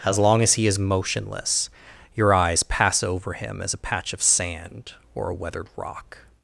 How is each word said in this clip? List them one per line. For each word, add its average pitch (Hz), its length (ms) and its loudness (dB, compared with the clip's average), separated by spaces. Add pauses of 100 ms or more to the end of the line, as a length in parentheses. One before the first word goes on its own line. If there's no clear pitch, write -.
As 95 140 2
long 104 240 6
as 117 140 4
he 110 100 0
is 98 140 2
motionless 98 880 -2 (440)
your 104 200 4
eyes 85 300 4
pass - 400 2
over 92 300 -4
him 101 280 -8
as 95 120 -4
a 101 60 -6
patch - 340 -6
of 90 80 -12
sand 87 760 -2 (200)
or 95 160 -4
a 90 40 -6
weathered 87 420 -8
rock. - 420 -12 (260)